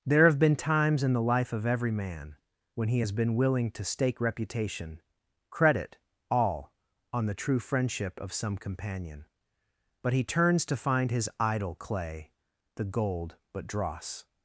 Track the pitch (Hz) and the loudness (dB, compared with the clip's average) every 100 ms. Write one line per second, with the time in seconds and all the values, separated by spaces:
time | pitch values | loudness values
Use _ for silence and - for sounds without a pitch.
0 | - 147 165 143 156 147 160 156 151 151 | 4 6 8 8 4 4 2 2 4 2
1 | 131 123 117 123 123 113 113 123 120 107 | 2 2 2 2 0 -2 0 0 0 -2
2 | 95 82 73 73 _ _ _ - 110 123 | -4 -8 -12 -16 _ _ _ -4 0 0
3 | 107 104 117 113 131 131 117 - 98 - | 0 0 0 2 2 2 -2 -4 -8 0
4 | 131 - 117 - 110 120 107 - 80 80 | -2 0 -2 -2 -4 -2 -4 -4 -10 -12
5 | _ _ _ _ _ - 160 117 - - | _ _ _ _ _ 2 4 4 -4 -14
6 | _ _ _ 123 107 78 71 _ _ _ | _ _ _ 2 2 -2 -10 _ _ _
7 | _ 120 110 101 - 131 - 135 127 - | _ -4 -2 -2 0 -2 0 -2 -2 -2
8 | 98 - 92 - 110 101 - 92 104 95 | -6 -6 -10 -6 -4 -4 -6 -6 -6 -6
9 | 85 73 76 _ _ _ _ _ _ _ | -8 -12 -16 _ _ _ _ _ _ _
10 | 123 131 127 165 170 175 - 135 - 127 | -2 0 0 2 4 4 0 -4 0 0
11 | 127 120 107 - 110 110 95 82 - 101 | 2 0 -4 -2 -2 0 -4 -6 -6 -4
12 | 82 80 78 _ _ _ _ - 101 113 | -4 -8 -14 _ _ _ _ -6 -4 -2
13 | 104 87 85 - _ 98 - 104 87 76 | -2 -2 -6 -12 _ -10 -6 -4 -4 -6
14 | - - - _ | -12 -14 -18 _